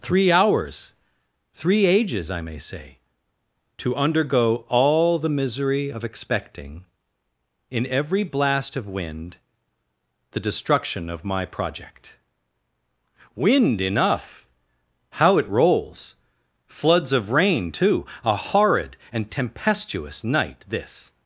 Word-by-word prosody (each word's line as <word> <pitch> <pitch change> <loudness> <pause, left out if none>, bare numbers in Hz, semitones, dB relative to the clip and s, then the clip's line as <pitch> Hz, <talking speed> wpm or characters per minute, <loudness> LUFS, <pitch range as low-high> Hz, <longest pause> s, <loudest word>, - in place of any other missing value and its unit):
Three 185 0 +3
hours! 190 +5 +2 0.6
three 195 +5 +2
ages, 180 - +2
I 90 -2 -5
may 80 -1 -10
say, 75 - -11 0.8
to 125 0 -3
undergo 140 -6 +1
all 155 +7 +3
the 155 -1 -1
misery 140 +1 -1
of 115 -3 -8
expecting, 85 -7 -6 0.8
in 120 -1 -2
every 150 +10 -1
blast 140 -5 -1
of 120 -6 -6
wind, 85 -3 -8 0.9
the - - -4
destruction 85 - -1
of 85 +1 -9
my 95 -2 -2
project! - - -9 1.2
Wind 180 - +3
enough! 95 +1 -1 0.7
how - - +6
it - - +1
rolls! - - +1 0.5
Floods 165 -2 +2
of 120 -4 0
rain 150 - +2
too! - - +2 0.2
A - - +1
horrid 205 +1 +2 0.2
and 110 -2 -5
tempestuous 135 - -3
night, - - -2
this! - - -8
135 Hz, 110 wpm, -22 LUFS, 100-165 Hz, 1.2 s, how